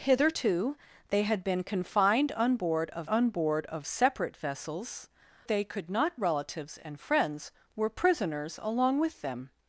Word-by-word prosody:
Hitherto, 265 - +3 0.3
they 205 +1 +3
had 210 -2 0
been 185 -1 0
confined 205 +8 +3
on 245 +1 +2
board 165 -7 0
of 165 -2 -8
on 225 +8 +3
board 155 -6 0
of 155 -3 -7
separate 260 +2 +1
vessels, 155 - -7 0.4
they 205 -2 +1
could 200 -4 -8
not 255 - 0
relatives 155 - -3
and 145 -2 -11
friends 150 - 0 0.2
were 220 0 0
prisoners 175 - 0
along 255 +6 +2
with 320 - -2
them. 130 -1 -6
200 Hz, 150 wpm, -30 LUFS, 160-245 Hz, 0.4 s, Hitherto